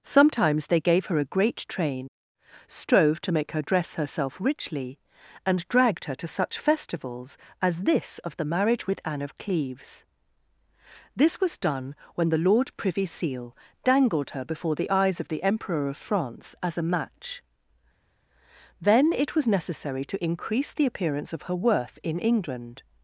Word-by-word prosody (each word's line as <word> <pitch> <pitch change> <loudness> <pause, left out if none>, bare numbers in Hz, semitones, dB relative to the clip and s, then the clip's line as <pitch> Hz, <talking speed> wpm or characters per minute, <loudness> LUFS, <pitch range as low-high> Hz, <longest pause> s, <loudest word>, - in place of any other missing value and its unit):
Sometimes 215 - +5
they 170 - +4
gave 175 +3 +3
her 165 -5 +1
a 145 -2 -2
great 200 +5 +1
train, 135 -7 -2 0.6
strove 155 +2 +4
to - - -2
make 155 -3 0
her 155 - -1
dress 180 +3 0
herself 145 0 -3
richly, 145 - -2 0.5
and 185 -2 +1
dragged 245 -6 +4
her 135 - -4
to 165 - -6
such 185 +2 -2
festivals 140 - -2 0.2
as 180 -1 +1
this 330 - +1
of 170 -3 -8
the 160 - -2
marriage 200 +8 +1
with 195 - -1
Anne 150 -3 -3
of 140 0 -7
Cleves. 150 -10 -4 1.1
This 310 +5 +4
was 375 -4 0
done 140 -6 -2 0.2
when 170 -1 +2
the 160 -1 +2
Lord 210 +10 +3
Privy 195 -1 -1
Seal 130 -9 -5 0.3
dangled 255 - +4
her 130 - -5
before 160 +2 -3
the - - -3
eyes 190 -2 +3
of - - -5
the 155 +1 -5
Emperor 195 -7 0
of 140 +1 -5
France 165 - -3
as 175 -2 -2
a 170 - 0
match; 170 0 -3 1.4
then 245 +11 +6
it 290 +1 -1
was 305 -5 +3
necessary 155 - -1
to 195 +1 -4
increase 215 - -1
the 300 - +2
appearance 165 - -2
of 160 - -6
her 180 +1 -3
worth 180 - +1
in 165 +1 -3
England. 140 - -1
170 Hz, 165 wpm, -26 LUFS, 145-200 Hz, 1.4 s, then